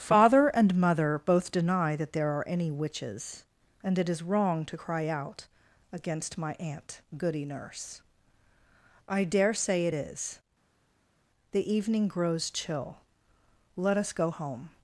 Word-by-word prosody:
"Father 230 Hz, +7 st, +8 dB
and 230 Hz, -8 st, +5 dB
mother 165 Hz, -4 st, +3 dB
both 180 Hz, +4 st, +2 dB
deny 175 Hz, -3 st, +2 dB
that 155 Hz, -1 st, -5 dB
there 150 Hz, -2 st, 0 dB
are 145 Hz, 0 st, -3 dB
any 175 Hz, -2 st, -2 dB
witches, 150 Hz, +1 st, -7 dB, 0.4 s
and 190 Hz, -2 st, 0 dB
it 180 Hz, -1 st, +1 dB
is 170 Hz, -1 st, -3 dB
wrong 180 Hz, -4 st, +1 dB
to 160 Hz, -, -10 dB
cry 165 Hz, -1 st, -4 dB
out 150 Hz, -3 st, -6 dB, 0.5 s
against 170 Hz, 0 st, -6 dB
my 155 Hz, -3 st, -4 dB
aunt, 155 Hz, -5 st, -10 dB, 0.2 s
Goody 155 Hz, -3 st, -2 dB
Nurse." 140 Hz, -1 st, -10 dB, 1.1 s
"I 195 Hz, 0 st, +2 dB
dare 195 Hz, +4 st, +3 dB
say 190 Hz, -5 st, +1 dB
it 170 Hz, -, 0 dB
is. 140 Hz, -3 st, -6 dB, 1.1 s
The 195 Hz, 0 st, 0 dB
evening 215 Hz, 0 st, +1 dB
grows 170 Hz, -3 st, -1 dB
chill. -, -, -5 dB, 0.8 s
Let 200 Hz, +2 st, +2 dB
us 205 Hz, 0 st, -2 dB
go 165 Hz, -2 st, 0 dB
home." 150 Hz, -2 st, -8 dB
170 Hz, 140 wpm, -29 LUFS, 155-195 Hz, 1.1 s, Father